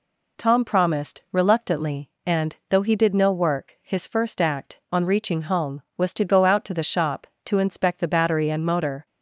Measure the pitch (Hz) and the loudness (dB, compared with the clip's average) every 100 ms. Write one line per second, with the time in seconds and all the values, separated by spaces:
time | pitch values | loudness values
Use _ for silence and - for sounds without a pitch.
0 | _ _ _ - 226 240 233 202 175 151 | _ _ _ -4 0 2 2 0 2 0
1 | 147 - _ 180 185 226 - 165 151 143 | -6 -12 _ 0 4 2 2 -2 -2 -6
2 | 147 _ - 165 156 - _ 190 202 220 | -10 _ -2 0 -2 -6 _ 0 2 2
3 | 220 196 196 180 170 139 - _ _ 185 | 2 4 2 2 0 -2 -6 _ _ -6
4 | - 226 226 - 165 143 - - _ 180 | -2 -4 -4 -2 -2 -2 -10 -20 _ -2
5 | 175 208 - 165 156 185 143 139 _ - | 0 0 0 -4 -2 -2 -2 -6 _ -4
6 | 180 - 190 190 185 202 - 170 156 180 | -4 0 2 4 4 2 -2 -4 -2 0
7 | 160 135 - _ - 196 190 - 180 - | -2 -4 -12 _ -2 0 0 0 -2 -2
8 | 165 165 165 156 151 156 165 175 160 135 | -2 0 0 0 0 -2 -2 -2 -2 -6
9 | - _ | -14 _